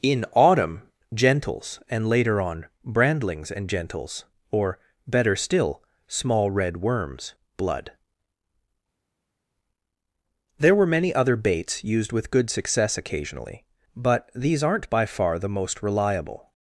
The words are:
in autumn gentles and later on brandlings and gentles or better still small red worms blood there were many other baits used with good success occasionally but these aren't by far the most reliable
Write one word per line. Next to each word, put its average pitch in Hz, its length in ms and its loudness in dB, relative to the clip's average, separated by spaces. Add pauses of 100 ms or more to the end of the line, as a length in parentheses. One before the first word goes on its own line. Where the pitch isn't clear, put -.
in 131 300 2
autumn 123 480 4 (320)
gentles 127 680 0 (100)
and 110 180 -2
later 113 340 2
on 85 240 -6 (180)
brandlings 113 680 0
and 98 180 -8
gentles 85 560 -6 (260)
or 101 280 0 (280)
better 113 280 2
still 110 460 -2 (260)
small 110 440 0
red 92 260 -2
worms 90 580 -4 (220)
blood 82 340 -4 (2750)
there 160 160 8
were 202 140 4
many 165 260 0
other 127 220 4
baits 98 480 -2
used 107 280 -2
with 113 200 -4
good 123 180 2
success - 480 -2
occasionally 73 680 -8 (300)
but 123 380 0
these 143 300 0
aren't 175 280 -2
by 113 160 2
far 87 340 0
the 98 100 -4
most 98 340 -4
reliable 101 680 -2 (160)